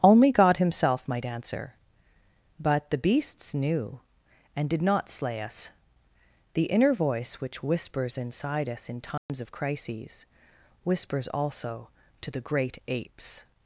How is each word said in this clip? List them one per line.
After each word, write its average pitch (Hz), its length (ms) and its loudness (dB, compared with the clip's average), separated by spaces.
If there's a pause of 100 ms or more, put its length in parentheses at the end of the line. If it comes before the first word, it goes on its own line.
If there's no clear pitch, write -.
Only 226 280 10
God 185 260 6
Himself 160 500 2
might 123 180 -4
answer. 117 500 -6 (840)
But 151 300 0
the 151 80 0
beasts 214 560 0
knew, 135 460 -2 (560)
and 147 140 -2
did 156 120 0
not 190 280 2
slay 117 320 -4
us. - 300 -4 (840)
The 165 100 0
inner 254 300 4
voice 135 420 -2
which - 280 -10
whispers 135 540 -2
inside 143 500 -4
us 120 220 -8
in 120 120 -8
times - 380 -8
of 120 120 -10
crises, - 760 -6 (580)
whispers 143 440 0
also 120 640 -6 (320)
to - 100 -8
the 131 100 -6
great 135 460 -2
apes! - 580 -4 (200)